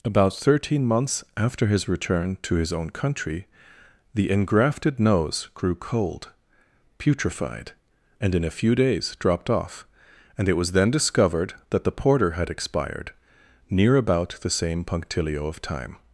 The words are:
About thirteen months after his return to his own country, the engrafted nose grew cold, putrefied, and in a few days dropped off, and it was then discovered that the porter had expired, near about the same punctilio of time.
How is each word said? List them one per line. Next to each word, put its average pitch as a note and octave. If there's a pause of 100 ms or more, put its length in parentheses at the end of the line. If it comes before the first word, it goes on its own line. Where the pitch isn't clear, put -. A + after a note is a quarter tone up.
About G2
thirteen C#3+
months A#2+ (140)
after A2+
his G2+
return F2+
to -
his E2
own E2
country, G2 (640)
the G2+
engrafted A#2
nose F#2+
grew F2+
cold, F2+ (680)
putrefied, D2 (460)
and G2
in F2
a E2
few A2+
days A#2+
dropped F2
off, F#2+ (520)
and F#2+
it F#2
was F2
then F#2+
discovered G2+ (160)
that -
the F2+
porter C3
had E2
expired, - (580)
near G#2
about F#2
the F2+
same E2+
punctilio D2+
of D#2+
time. B1+ (160)